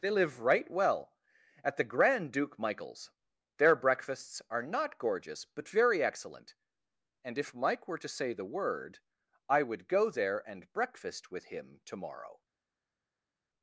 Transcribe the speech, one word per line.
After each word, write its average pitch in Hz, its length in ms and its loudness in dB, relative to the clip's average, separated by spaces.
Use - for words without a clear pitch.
They 190 80 0
live 175 300 2
right 135 300 4
well 147 460 0
at 139 140 -2
the 143 60 0
Grand 151 500 2
Duke 139 260 -2
Michael's 101 520 -6
their 156 180 8
breakfasts - 760 -2
are 117 140 -2
not 247 340 -4
gorgeous 85 480 -2
but - 240 -12
very 220 340 4
excellent 73 520 -6
and 123 140 -6
if 139 160 -4
Mike 139 340 -2
were 165 120 -6
to - 160 -10
say 127 180 -2
the 98 180 -6
word 110 480 -4
I 143 140 4
would 110 260 -4
go 208 220 2
there 107 380 0
and 95 260 -14
breakfast - 580 -6
with 90 160 -8
him 69 380 -12
tomorrow. 69 560 -12